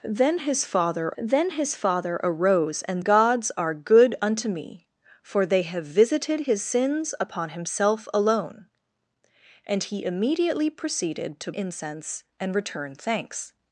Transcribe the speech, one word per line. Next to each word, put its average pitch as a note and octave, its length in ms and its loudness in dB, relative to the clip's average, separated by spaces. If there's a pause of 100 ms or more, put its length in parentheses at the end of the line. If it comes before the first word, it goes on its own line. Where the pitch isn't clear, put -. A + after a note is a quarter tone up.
Then C4 360 0
his C#4+ 260 -2
father E3+ 520 0
then C4+ 340 0
his C#4+ 240 -2
father F3 460 -2
arose E3+ 600 2
and F3+ 220 -4
Gods A3 560 4
are D#3+ 180 -2
good A3 480 6
unto A3 280 -2
me, F3 400 -8 (320)
for G3 240 0
they F#3 160 4
have E3+ 240 -6
visited C#4+ 560 2
his A#3+ 240 0
sins C#4+ 560 -2
upon E3 320 -4
himself G3+ 600 -2
alone;" G#3 540 0 (1000)
and G3 180 -2
he G3+ 200 -6
immediately D4+ 680 0
proceeded D#3+ 680 -6
to - 120 -8
incense D#3 760 -10 (120)
and F#3 160 -4
return C#3+ 420 -4
thanks. - 580 -6 (180)